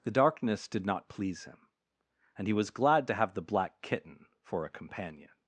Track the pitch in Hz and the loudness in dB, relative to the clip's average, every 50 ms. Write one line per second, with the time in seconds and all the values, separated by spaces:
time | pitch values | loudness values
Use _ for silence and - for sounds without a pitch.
0 | _ 123 107 131 135 156 160 - - 117 107 98 - - - 107 92 101 95 87 | _ 2 4 6 6 6 4 2 0 0 0 0 -2 -6 -4 -2 0 0 -2 -2
1 | - _ - - 101 95 87 - - - - _ _ _ _ _ _ _ _ _ | -4 _ -6 -4 -2 -2 -4 -6 -12 -18 -20 _ _ _ _ _ _ _ _ _
2 | _ _ _ _ _ _ _ - 98 104 107 104 107 - _ - 127 143 156 156 | _ _ _ _ _ _ _ -6 -2 2 2 2 2 0 _ 0 4 4 4 4
3 | 131 120 107 98 113 92 - 101 82 - 104 98 92 85 _ _ - - 127 - | 4 0 0 0 0 0 0 -8 -6 0 0 0 0 0 _ _ -4 -4 -4 -4
4 | _ 82 71 - - _ _ _ _ - - 87 78 73 - - 85 76 - - | _ -14 -20 -20 -20 _ _ _ _ -6 -4 -4 -4 -6 -10 -14 -16 -12 -10 -10
5 | 95 82 76 73 73 - _ _ _ | -10 -10 -12 -16 -20 -20 _ _ _